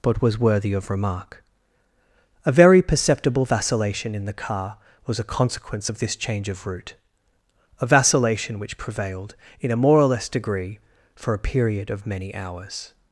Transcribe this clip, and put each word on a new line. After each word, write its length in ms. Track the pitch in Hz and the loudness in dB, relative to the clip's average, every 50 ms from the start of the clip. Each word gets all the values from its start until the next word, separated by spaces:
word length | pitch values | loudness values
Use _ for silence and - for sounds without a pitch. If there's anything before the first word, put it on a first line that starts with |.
But 200 | - 120 113 - | 0 0 0 2
was 180 | 131 117 107 110 | 0 0 0 2
worthy 340 | 120 110 107 101 104 104 98 | 2 2 2 2 0 -2 -4
of 160 | 98 95 - | -4 -4 -4
remark, 540 | 101 98 104 101 90 87 - _ - - _ _ _ _ _ _ _ _ _ _ _ _ _ _ _ _ _ _ _ _ _ | -4 -2 -2 -2 -4 -6 -10 _ -20 -20 _ _ _ _ _ _ _ _ _ _ _ _ _ _ _ _ _ _ _ _ _
a 60 | 156 | 2
very 300 | 127 156 175 180 190 185 | 6 8 10 10 10 8
perceptible 640 | 180 - 160 - - - 143 - - 139 123 135 131 | 6 4 0 0 2 2 0 2 2 0 0 0 0
vacillation 720 | - 123 104 - - 131 110 107 101 101 - - 113 104 | 0 0 -2 0 -2 -2 0 0 -2 -2 -4 -6 -6 -6
in 100 | 104 98 | -6 -6
the 80 | 104 101 | -8 -8
car 440 | - - - 107 98 95 101 104 _ _ _ _ _ _ | -10 -8 -6 -6 -6 -6 -8 -12 _ _ _ _ _ _
was 140 | - 113 - | -6 -4 -4
a 40 | 110 | -4
consequence 640 | - - - 127 120 - - - - - 107 101 | -6 0 0 0 0 0 -6 -10 -10 -10 -8 -6
of 100 | - 110 | -8 -6
this 180 | - 120 110 - | -4 -4 -6 -4
change 320 | - - - 110 101 101 | -6 -6 -6 -4 -4 -4
of 180 | 101 95 90 - | -6 -8 -8 -8
route, 280 | 101 92 87 - - - _ _ _ _ _ _ _ _ _ _ _ _ _ _ _ _ _ | -10 -10 -10 -12 -18 -20 _ _ _ _ _ _ _ _ _ _ _ _ _ _ _ _ _
a 60 | 131 | 2
vacillation 760 | 120 143 135 139 - - 139 120 113 113 104 - - 113 101 | 4 4 6 6 4 2 2 2 2 0 -2 -4 -8 -8 -10
which 180 | 104 - - | -10 -12 -12
prevailed, 580 | - - - 107 - 101 95 95 92 95 101 - _ - - - _ | -12 -10 -10 -6 -6 -6 -6 -8 -10 -12 -14 -16 _ -20 -20 -12 _
in 120 | - 123 | -4 -2
a 40 | 117 | 0
more 240 | 117 127 143 151 151 | 4 6 6 6 6
or 60 | 143 | 6
less 240 | 131 127 110 - - | 4 2 -2 -4 -6
degree, 500 | - 127 101 113 101 95 92 95 107 - _ _ _ _ _ _ _ | -6 -6 -4 -2 -4 -4 -4 -8 -12 -16 _ _ _ _ _ _ _
for 180 | - - 123 110 | -8 -4 -4 -2
a 60 | 101 | -2
period 500 | - - - 131 120 113 104 101 98 104 | -2 -2 0 2 2 2 0 -2 -4 -6
of 160 | 110 98 98 | -8 -8 -6
many 280 | 107 98 92 95 98 - | -8 -8 -6 -8 -10 -10
hours. 600 | 98 95 92 90 87 92 98 - - - - _ _ _ _ | -10 -10 -10 -10 -12 -14 -14 -14 -14 -14 -16 _ _ _ _